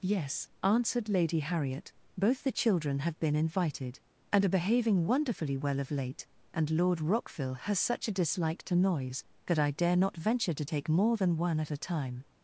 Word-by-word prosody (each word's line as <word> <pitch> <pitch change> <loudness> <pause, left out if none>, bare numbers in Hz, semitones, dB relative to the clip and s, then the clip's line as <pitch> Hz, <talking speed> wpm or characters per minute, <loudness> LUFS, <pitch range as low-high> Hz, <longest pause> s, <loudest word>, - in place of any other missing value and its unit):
"Yes," 185 -8 -1 0.2
answered 225 +2 +2
Lady 170 -5 +2
Harriet, 145 -4 -3 0.2
"both 225 +8 +2
the 270 - +1
children 155 - +1
have 160 +2 -3
been 150 -2 +1
invited, 155 -5 -1 0.3
and 200 -1 +6
are 195 - +3
behaving 195 0 +2
wonderfully 230 - 0
well 140 0 -1
of 140 0 -5
late, 135 -1 -4 0.3
and 160 -2 0
Lord 175 +2 +2
Rockville 155 - -1
has 190 +10 -1
such 240 +5 0
a - - 0
dislike 170 -3 -1
to 180 - -2
noise, 155 -9 +1 0.2
that 170 -3 +1
I 145 -1 +3
dare 175 +5 +1
not 185 0 +2
venture 215 -1 0
to 150 - -4
take 150 +1 -4
more 200 +9 +3
than 180 -6 +1
one 165 -2 0
at 155 -1 -4
a 145 - -2
time. 140 -6 -4
170 Hz, 190 wpm, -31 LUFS, 150-195 Hz, 0.3 s, and